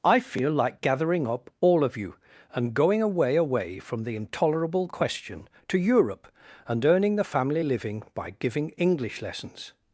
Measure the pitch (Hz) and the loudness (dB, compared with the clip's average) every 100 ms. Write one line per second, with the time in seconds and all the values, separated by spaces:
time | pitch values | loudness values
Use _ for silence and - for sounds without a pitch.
0 | - 247 - 127 139 151 123 - 147 135 | 6 4 2 -2 0 2 0 0 0 0
1 | 160 175 120 120 - _ 180 170 135 113 | 0 0 0 -4 -8 _ 4 6 2 -2
2 | 95 - _ - - 127 120 113 160 214 | -8 -10 _ -20 -8 -4 -2 2 2 2
3 | 220 180 131 156 156 127 87 95 - 113 | 0 0 2 2 2 0 -2 -10 -8 -6
4 | 113 110 110 - 160 160 165 185 180 - | -4 -6 -8 0 0 0 -2 -2 -4 -2
5 | - - - 82 - _ - 190 185 247 | -2 -2 -10 -14 -16 _ -2 0 4 4
6 | 120 95 - _ - - - 117 139 180 | 2 -2 -14 _ -20 -20 -4 0 4 4
7 | 208 208 196 139 131 156 156 120 107 107 | 4 0 0 0 0 -2 0 -2 -4 -8
8 | - - - 98 127 147 156 - 185 170 | -10 -10 -10 -4 -4 -2 -6 0 0 0
9 | 110 - 101 - - - - _ _ | -2 -6 -10 -10 -14 -16 -20 _ _